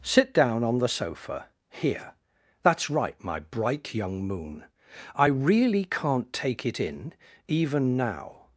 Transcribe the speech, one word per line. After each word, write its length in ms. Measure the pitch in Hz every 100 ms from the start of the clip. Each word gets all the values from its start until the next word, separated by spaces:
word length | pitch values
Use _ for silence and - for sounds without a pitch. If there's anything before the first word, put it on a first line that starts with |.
Sit 300 | - - 262
down 300 | - 127 113
on 160 | 117 123
the 80 | 120
sofa, 600 | - 90 76 - 67 - _ _
here, 440 | - 151 - - _ _ _ _ _
that's 260 | 175 165 -
right, 260 | 147 101 -
my 160 | 92 80
bright 540 | 80 113 110 147 -
young 340 | 113 95 95 98
moon. 380 | 95 78 76 - _ _ - -
I 120 | - 143
really 580 | 135 139 220 254 202
can't 480 | 185 - 151 131 120
take 320 | - 139 113
it 160 | 123 -
in 340 | 90 71 143 - - - -
even 480 | 156 156 143 127 127
now.... 420 | 120 78 - - -